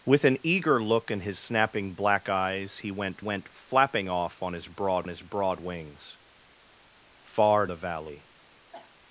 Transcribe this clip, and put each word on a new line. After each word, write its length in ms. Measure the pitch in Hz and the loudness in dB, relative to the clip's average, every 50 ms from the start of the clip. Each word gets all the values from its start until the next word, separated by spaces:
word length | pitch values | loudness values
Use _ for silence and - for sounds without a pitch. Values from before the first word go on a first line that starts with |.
| _ | _
With 220 | 127 135 143 - | 4 4 6 6
an 140 | 139 131 131 | 4 2 4
eager 400 | - 165 180 190 160 160 139 120 | 0 0 0 2 2 2 2 2
look 300 | 110 107 113 113 - - | 4 2 2 2 2 -2
in 80 | 113 98 | -6 -4
his 180 | 90 104 95 | -4 -6 -6
snapping 560 | - - - 117 110 110 107 - 107 101 95 90 | -6 -6 -2 2 2 2 2 0 -4 -6 -6 -6
black 340 | 85 101 104 101 98 - | 0 2 2 2 2 2
eyes 520 | - 98 95 95 95 95 98 98 98 - - | 0 0 0 0 -2 -2 -4 -8 -10 -12 -10
he 120 | - 104 | -8 -8
went 300 | 98 101 101 95 90 - | -6 -4 -4 -6 -6 -6
went 280 | 101 107 101 95 - | -6 -4 -4 -4 -6
flapping 640 | - - - - - 127 131 135 139 - 110 95 92 | -10 -20 -20 -10 2 4 4 4 4 2 -4 -2 0
off 320 | 90 90 85 82 - - | -2 -2 -2 -4 -6 -6
on 100 | 92 90 | -6 -6
his 160 | 87 85 85 | -6 -8 -10
broad 400 | - 87 - 98 98 92 90 82 | -12 -8 -4 0 0 0 0 -2
his 160 | 87 85 82 | -4 -10 -12
broad 400 | 90 85 104 101 98 95 92 82 | -12 -8 -4 -2 0 0 -2 -2
wings, 560 | 85 90 87 85 80 76 71 - - - - - _ _ _ - - _ _ _ _ _ _ _ _ _ _ - - _ _ - | -6 -8 -8 -8 -10 -14 -16 -18 -20 -20 -20 -20 _ _ _ -20 -20 _ _ _ _ _ _ _ _ _ _ -20 -20 _ _ -20
far 440 | _ - - - 107 107 104 104 101 | _ -6 0 2 4 4 6 4 2
the 80 | 92 87 | 0 -4
valley. 540 | 80 90 87 85 78 78 78 73 73 - _ _ _ _ _ _ _ _ _ - 339 - _ _ _ _ _ | -8 -6 -8 -6 -8 -10 -12 -14 -16 -20 _ _ _ _ _ _ _ _ _ -20 -20 -20 _ _ _ _ _